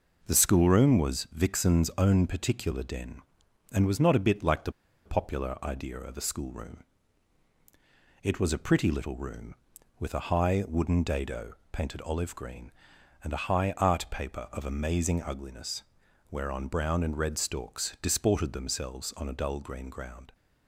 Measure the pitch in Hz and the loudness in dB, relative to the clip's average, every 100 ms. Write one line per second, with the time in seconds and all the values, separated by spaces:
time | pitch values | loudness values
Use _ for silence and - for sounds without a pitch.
0 | _ _ - 82 - 95 87 95 139 113 | _ _ 0 2 6 6 8 8 8 6
1 | 69 65 - 80 92 - 92 85 80 - | 4 -2 -8 0 0 4 4 6 4 4
2 | 95 95 87 85 - 120 - 65 64 62 | 4 6 4 0 -2 -2 -4 -4 -6 -8
3 | 60 - _ _ _ _ _ 98 98 101 | -10 -14 _ _ _ _ _ 2 2 4
4 | 165 131 98 101 82 78 - - _ _ | 4 4 4 2 2 2 -2 -10 _ _
5 | _ - - 69 65 64 73 71 69 62 | _ -2 0 -6 -4 -6 -6 -6 -8 -10
6 | 64 67 - - 65 60 58 - _ _ | -12 -8 -6 -6 -8 -10 -14 -16 _ _
7 | _ _ _ _ _ _ _ _ _ _ | _ _ _ _ _ _ _ _ _ _
8 | _ _ 101 92 90 78 - 165 - 69 | _ _ -4 0 0 0 2 2 4 0
9 | 69 64 67 58 57 - _ - _ _ | -6 -8 -8 -10 -14 -18 _ -20 _ _
10 | 78 78 - 87 90 98 95 82 85 87 | -6 -4 0 2 4 2 0 0 2 2
11 | 82 71 67 60 55 - _ - 73 - | 2 -2 -4 -8 -10 -16 _ -6 -6 -6
12 | - 80 87 - 62 64 62 _ - - | -4 -4 -4 -8 -12 -12 -18 _ -20 -20
13 | _ _ 78 73 - 92 98 - 95 85 | _ _ -6 -6 0 2 2 2 2 2
14 | - - 69 - 58 - 71 69 78 87 | -2 -6 -6 -8 -10 -8 -6 -4 0 0
15 | 85 87 69 67 67 62 - - _ _ | 2 0 -2 -8 -10 -12 -10 -10 _ _
16 | _ _ _ 73 69 65 67 85 78 85 | _ _ _ -8 -6 -6 -4 -2 0 2
17 | 82 76 78 76 - 71 58 - - - | 0 0 -2 -2 -6 -6 -10 -8 -8 -6
18 | 87 - 110 104 73 64 64 - 65 65 | -4 0 2 2 0 -4 -6 -6 -6 -8
19 | - - 71 65 73 71 71 65 65 64 | -12 -8 -8 -4 -4 -4 -8 -10 -10 -12
20 | 64 64 67 _ _ _ | -12 -14 -20 _ _ _